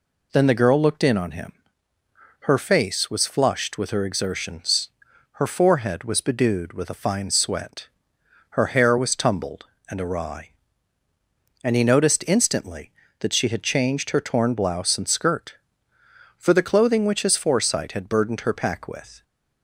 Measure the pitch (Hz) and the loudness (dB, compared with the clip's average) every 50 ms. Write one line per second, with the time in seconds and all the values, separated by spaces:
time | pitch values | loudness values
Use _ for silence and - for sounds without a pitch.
0 | _ _ _ _ _ _ - 139 139 135 123 110 120 123 135 147 151 151 151 _ | _ _ _ _ _ _ 2 4 4 4 4 4 6 4 6 4 4 2 2 _
1 | - 139 113 95 87 85 73 87 - - _ _ _ _ _ _ _ _ _ _ | 2 2 2 0 -2 -6 -10 -12 -12 -14 _ _ _ _ _ _ _ _ _ _
2 | _ _ _ _ - - _ _ - - 139 127 - - 202 165 110 98 - - | _ _ _ _ -20 -20 _ _ 0 0 0 0 2 2 2 2 2 0 -4 -6
3 | - - 110 104 - - - 143 135 120 95 - - - - - 101 - - 101 | -6 -6 -2 -4 -4 -2 0 2 2 2 2 -2 -8 -8 -6 -6 -6 -4 -2 -4
4 | 98 98 92 - 104 95 90 - - - 85 80 - - - - - _ _ _ | -4 -4 -4 -4 -4 -4 -4 -6 -8 -10 -10 -10 -4 -2 -2 -2 -2 _ _ _
5 | _ _ _ _ _ _ _ - 143 131 - - 180 185 180 143 110 107 85 85 | _ _ _ _ _ _ _ -4 -4 -4 2 2 4 4 4 4 0 -4 -6 -6
6 | - 117 107 - _ 143 123 117 127 117 104 90 85 85 - 98 90 - 90 - | -6 -4 -4 -2 _ -2 0 2 2 2 2 0 -4 -8 -8 -10 -8 -8 -10 -4
7 | - 107 98 98 98 95 - - - - 98 85 - - _ - - _ _ _ | -4 -4 -2 -2 -4 -2 -2 -2 0 0 -4 -4 -6 -8 _ -18 -20 _ _ _
8 | _ _ _ _ _ _ _ _ _ _ - - 110 - - 135 123 120 120 127 | _ _ _ _ _ _ _ _ _ _ 0 0 0 2 4 4 4 4 4 2
9 | 131 - - - - 127 101 85 78 71 78 - - _ _ _ _ - 107 92 | 0 -2 -4 0 0 0 0 0 -6 -8 -12 -14 -20 _ _ _ _ -12 -8 -8
10 | 92 87 90 85 80 76 73 78 78 _ _ _ _ _ _ _ _ _ _ _ | -6 -6 -6 -6 -6 -8 -10 -12 -14 _ _ _ _ _ _ _ _ _ _ _
11 | _ _ _ _ _ _ _ _ _ _ _ _ - 127 117 120 117 120 123 143 | _ _ _ _ _ _ _ _ _ _ _ _ -4 0 2 2 4 4 4 4
12 | 151 151 - - - - 180 240 - - - 113 - 95 85 76 - _ _ _ | 4 2 0 0 0 0 2 2 2 2 -2 -4 -4 -6 -14 -14 -16 _ _ _
13 | _ _ _ _ - 101 - - - 110 117 107 - - - 143 127 127 139 143 | _ _ _ _ -6 -2 -2 0 0 0 -2 -2 -4 -2 0 0 0 0 -2 -2
14 | - - - 147 - - - 120 113 120 120 110 98 90 85 87 87 - - - | -4 -2 -2 -2 -2 0 0 0 0 0 0 0 0 0 -2 -2 -2 -2 -2 -2
15 | 95 - - - - 165 165 - _ - - _ _ _ _ _ _ _ _ _ | -2 -4 -4 0 0 -2 -2 -2 _ -16 -20 _ _ _ _ _ _ _ _ _
16 | _ _ _ - - _ _ _ - - 175 185 175 - - 202 226 240 233 220 | _ _ _ -20 -20 _ _ _ 2 4 4 4 4 4 4 4 4 4 2 2
17 | 208 208 202 - - 196 - - - 165 135 110 - - - 82 78 82 - 104 | 0 0 -2 0 0 0 -2 0 0 0 0 2 0 0 -2 -4 -6 -6 -8 -8
18 | 92 101 113 110 107 113 117 107 - 120 107 - - 107 82 - - - - 76 | -6 0 0 0 0 0 -4 -4 -4 -4 -4 -2 -4 -4 -4 -6 -10 -14 -14 -14
19 | - - - - _ _ _ _ _ _ _ _ | -16 -20 -20 -20 _ _ _ _ _ _ _ _